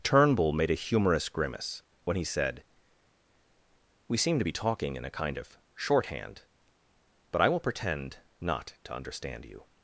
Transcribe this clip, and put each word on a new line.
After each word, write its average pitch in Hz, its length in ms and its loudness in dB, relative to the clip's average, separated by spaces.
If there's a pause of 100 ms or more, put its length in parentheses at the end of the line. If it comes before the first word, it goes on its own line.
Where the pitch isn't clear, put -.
Turnbull 135 500 6
made 80 180 2
a 80 40 4
humorous 92 540 2
grimace; - 540 -6 (200)
when 85 140 -2
he 87 60 -2
said: 65 400 -4 (1400)
"We 113 100 0
seem 165 220 2
to 101 60 2
be 87 80 0
talking 90 440 -2
in 64 100 -8
a 67 40 -8
kind 71 280 -4
of - 200 -14 (180)
shorthand; 71 680 -2 (880)
but 82 100 2
I 107 80 6
will 170 100 2
pretend 73 580 -4 (220)
not 82 340 -4 (100)
to - 100 -10
understand 64 520 -10
you. 50 180 -18 (200)